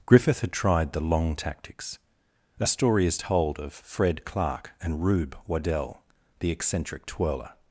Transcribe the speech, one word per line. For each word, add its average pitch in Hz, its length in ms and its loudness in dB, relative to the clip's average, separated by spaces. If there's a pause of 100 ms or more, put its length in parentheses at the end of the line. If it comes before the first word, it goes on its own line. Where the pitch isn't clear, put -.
Griffith 123 360 6
had 95 100 -4
tried 82 420 2
the 80 60 -2
long 80 360 0
tactics. - 640 -10 (600)
A 107 60 0
story 107 400 4
is 82 140 0
told 80 420 0
of 73 140 -10
Fred - 520 -2
Clarke 80 460 -4 (100)
and 80 220 -4
"Rube" 90 340 0 (100)
Waddell, 78 540 -4 (380)
the 87 100 -2
eccentric 82 560 -6
twirler. 73 520 -4 (140)